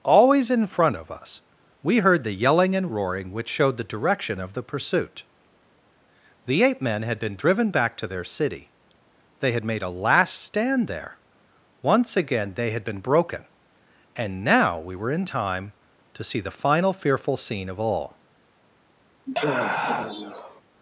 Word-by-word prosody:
Always 255 +5 +7
in 240 -3 +3
front 190 - +2
of - - -13
us - - -10 0.4
we 235 - +4
heard 185 -7 +5
the 110 -3 -4
yelling 160 - +4
and 190 -2 -1
roaring 95 -2 -4
which 115 +3 -6
showed 135 -4 +2
the 115 - -4
direction 115 - -2
of 95 +1 -9
the - - -6
pursuit. - - -4 1.2
The 135 - +3
ape 260 0 +3
men 110 -4 -2
had 115 0 -3
been 110 -3 -5
driven 195 - +2
back 115 -8 +1
to - - -6
their 90 -1 -7
city, 90 - -4 0.7
they 130 - +1
had 115 -2 -3
made 110 -1 -3
a 90 - -4
last 95 - +3
stand 240 +3 0
there, - - -10 0.6
once 225 -1 +3
again 110 - -1
they 120 -2 -2
had 115 0 -5
been 105 -3 -7
broken, 155 - +1 0.7
and 100 -5 -6
now 85 - +4
we 90 +3 -11
were 110 +7 -4
in 175 +6 -1
time 100 - -4 0.4
to - - -10
see - - -1
the - - -7
final 170 +7 +2
fearful 140 -5 -1
scene 95 -7 -5
of 95 - -10
all. 110 0 -3
120 Hz, 160 wpm, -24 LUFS, -, 1.2 s, Always